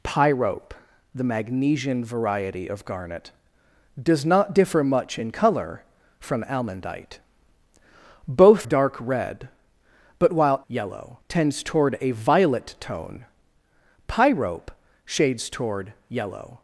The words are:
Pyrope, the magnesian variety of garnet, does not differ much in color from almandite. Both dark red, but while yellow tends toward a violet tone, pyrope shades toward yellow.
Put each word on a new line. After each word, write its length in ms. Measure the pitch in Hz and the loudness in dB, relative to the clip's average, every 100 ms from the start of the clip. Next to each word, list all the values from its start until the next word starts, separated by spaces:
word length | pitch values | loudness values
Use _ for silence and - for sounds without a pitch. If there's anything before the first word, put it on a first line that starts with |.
Pyrope, 680 | - 156 147 131 110 - - - _ _ _ | -4 2 2 2 0 -4 -12 -20 _ _ _
the 100 | 127 | -4
magnesian 800 | 127 110 107 127 143 147 135 123 | -2 -2 -4 -2 0 0 -2 -4
variety 640 | 117 120 110 101 95 90 92 | -4 -2 -2 -2 -4 -6 -8
of 180 | 101 | -10
garnet, 460 | - 95 87 85 - _ _ _ _ _ _ - | -8 -10 -10 -12 -14 _ _ _ _ _ _ -4
does 240 | 131 160 | 0 2
not 300 | 151 185 202 | 4 2 4
differ 280 | 196 185 165 | 2 2 2
much 360 | 139 127 - - | 2 0 -2 -8
in 120 | 113 | -8
color 540 | - 220 143 82 92 _ _ _ _ | 0 2 2 -6 -12 _ _ _ _
from 240 | - 127 110 | -6 -6 -4
almandite. 680 | 135 113 92 87 90 - - _ _ _ _ _ _ _ _ - _ - | -6 -6 -8 -10 -12 -16 -20 _ _ _ _ _ _ _ _ -20 _ -8
Both 400 | 131 190 214 | 8 10 10
dark 340 | 117 139 135 - | 4 2 2 -2
red, 500 | 120 127 95 110 127 _ _ _ _ _ _ _ | -4 -4 -4 -8 -16 _ _ _ _ _ _ _
but 140 | 170 | 2
while 300 | 165 147 135 - | 4 2 0 -4
yellow 440 | 120 101 101 - 120 _ | -6 -6 -10 -16 -20 _
tends 360 | 175 151 - | 0 0 -2
toward 340 | - 165 139 - | -2 0 2 0
a 100 | 131 | -4
violet 640 | 113 113 165 180 117 - - | -2 2 4 4 0 -6 -16
tone, 460 | - 92 - - 120 _ _ _ _ _ _ _ _ | -10 -10 -10 -16 -20 _ _ _ _ _ _ _ _
pyrope 600 | - 269 196 98 85 - - _ _ | 2 2 2 -2 -6 -12 -20 _ _
shades 440 | - - 143 120 - | -10 0 0 0 -8
toward 440 | - 120 101 95 - _ | -6 -6 -6 -10 -18 _
yellow. 440 | 117 104 104 - 123 | -8 -8 -10 -18 -18